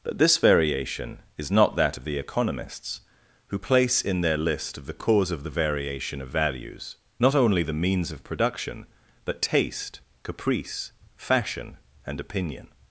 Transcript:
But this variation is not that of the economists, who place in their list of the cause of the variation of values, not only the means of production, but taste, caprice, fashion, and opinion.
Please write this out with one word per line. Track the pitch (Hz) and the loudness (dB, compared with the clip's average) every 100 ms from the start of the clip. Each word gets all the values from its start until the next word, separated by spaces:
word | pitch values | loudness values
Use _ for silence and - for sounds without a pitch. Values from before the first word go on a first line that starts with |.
But | - - | -8 2
this | 165 - | 4 6
variation | 110 92 78 69 65 - 60 55 - - | 6 6 6 0 -4 -6 -8 -10 -16 -10
is | 71 | 0
not | 101 104 | 4 4
that | 82 76 | 4 0
of | 71 | 0
the | 69 71 | -4 -4
economists, | 69 - 113 67 53 - - - _ _ _ _ _ | -2 -2 -2 -4 -8 -12 -12 -12 _ _ _ _ _
who | 101 | -8
place | - 131 127 - | 2 4 4 0
in | - 90 | 0 0
their | 85 78 | 2 2
list | 82 73 - - | 0 0 -6 -10
of | |
the | 69 | -10
cause | - - 107 90 | -4 2 4 4
of | 80 | -2
the | 76 | -4
variation | 73 76 73 71 69 - 69 | 0 0 0 -4 -6 -6 -8
of | 65 | -4
values, | 76 76 65 57 50 - - _ _ | 0 0 -2 -10 -12 -14 -16 _ _
not | 127 | 2
only | 139 117 92 | 4 4 4
the | 78 | 2
means | 78 90 95 82 | 0 2 2 -2
of | 73 | -6
production, | - 82 120 - - 57 - _ _ _ | -8 -2 -2 -2 -10 -10 -16 _ _ _
but | - - | -8 -4
taste, | - 147 76 - - - _ _ | 0 0 0 -6 -12 -14 _ _
caprice, | - - - 113 - - - _ - | -12 -4 0 0 -2 -10 -12 _ -20
fashion, | _ - 127 101 - 57 - _ _ | _ 0 0 0 -8 -10 -14 _ _
and | - 71 | -10 -8
opinion. | - 101 87 - - _ _ | -4 -4 -4 -6 -14 _ _